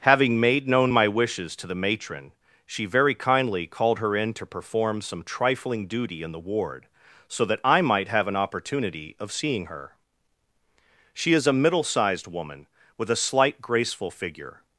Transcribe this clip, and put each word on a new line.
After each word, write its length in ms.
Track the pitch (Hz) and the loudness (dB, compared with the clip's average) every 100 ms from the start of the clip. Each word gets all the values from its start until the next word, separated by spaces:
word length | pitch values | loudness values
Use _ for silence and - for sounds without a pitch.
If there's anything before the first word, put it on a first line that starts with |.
Having 380 | 135 135 135 113 | 6 6 6 4
made 280 | 120 139 135 | 4 2 2
known 240 | 127 127 | 2 4
my 180 | 120 107 | 4 4
wishes 480 | 104 117 - 85 - | 2 0 -2 -8 -10
to 100 | 87 | -8
the 80 | |
matron, 580 | 90 98 110 - 73 71 _ _ _ _ | -4 -2 -2 -6 -14 -14 _ _ _ _
she 200 | - 104 | -10 -2
very 280 | 123 143 | 2 2
kindly 520 | 117 131 131 127 95 85 | 0 2 2 2 -4 -6
called 320 | - 113 104 | -2 0 0
her 180 | 107 104 | 0 0
in 160 | 110 | -2
to 120 | 107 95 | -6 -10
perform 560 | - - 113 110 107 | -12 -4 -2 0 -2
some 200 | - 87 | -6 -10
trifling 680 | - - 123 131 135 113 92 | -10 -2 -2 0 -4 -6 -4
duty 340 | 113 117 82 | -6 -6 -8
in 100 | 80 | -10
the 80 | 82 | -10
ward, 460 | 85 107 82 65 _ _ _ - _ | -4 -4 -4 -8 _ _ _ -20 _
so 160 | - | -2
that 160 | 107 107 127 | 0 0 4
I 160 | 165 | 4
might 260 | 156 101 95 | 4 2 2
have 180 | 107 98 | 0 0
an 100 | 98 | 0
opportunity 800 | 98 92 - 139 110 80 78 - | -2 -4 -6 -4 -4 -6 -14 -12
of 100 | 104 | -10
seeing 360 | - 151 113 87 | -6 -4 -4 -6
her. 300 | 76 65 _ _ _ _ _ _ _ _ _ _ _ _ | -12 -16 _ _ _ _ _ _ _ _ _ _ _ _
She 220 | - 170 | -6 2
is 120 | 160 143 | 4 4
a 60 | |
middle 320 | 131 156 175 | 4 4 2
sized 440 | 147 131 101 90 - | 0 0 0 0 -6
woman, 380 | 85 76 71 73 _ _ - | -10 -10 -14 -20 _ _ -8
with 140 | 113 | -2
a 60 | 117 | 0
slight 440 | - 131 135 - | 2 4 2 2
graceful 500 | - 117 117 - 92 | -2 0 0 -4 -8
figure. 520 | - 90 76 67 - _ | -6 -10 -10 -16 -18 _